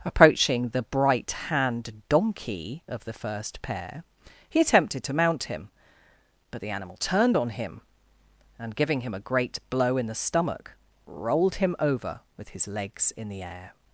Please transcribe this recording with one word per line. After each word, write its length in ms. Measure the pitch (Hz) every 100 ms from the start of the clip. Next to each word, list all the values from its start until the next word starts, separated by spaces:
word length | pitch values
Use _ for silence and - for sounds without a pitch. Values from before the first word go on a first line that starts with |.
Approaching 640 | - - 160 - - 123 123
the 120 | 127
bright 500 | 123 135 139 127 - - -
hand 520 | 151 131 117 117 107 _
donkey 720 | 151 220 - - 92 82 151 -
of 180 | 120
the 80 | -
first 480 | - 107 104 110 -
pair, 420 | - 98 87 - - _ - - _
he 100 | 320
attempted 440 | 320 202 135 135
to 100 | -
mount 300 | 143 165 165
him, 260 | - 87 95 _ _ _ _ _ _ _ _
but 100 | 123
the 80 | 104
animal 280 | 101 92 -
turned 380 | - 190 247
on 140 | 185 120
him 320 | 104 98 107 _ _ _ _ _ _ _ -
and, 180 | 113
giving 260 | 107 151 139
him 120 | 123
a 60 | 98
great 400 | - 127 127 - _
blow 280 | 127 127 131
in 100 | 113
the 80 |
stomach, 600 | 110 - 165 170 - - - _ _
rolled 500 | - 76 110 147 185
him 200 | - 185 175
over 420 | 147 131 90 - _ -
with 120 | -
his 180 | 185 -
legs 440 | 104 196 - - -
in 120 | 214
the 140 | 139
air. 300 | 175 165 - _ _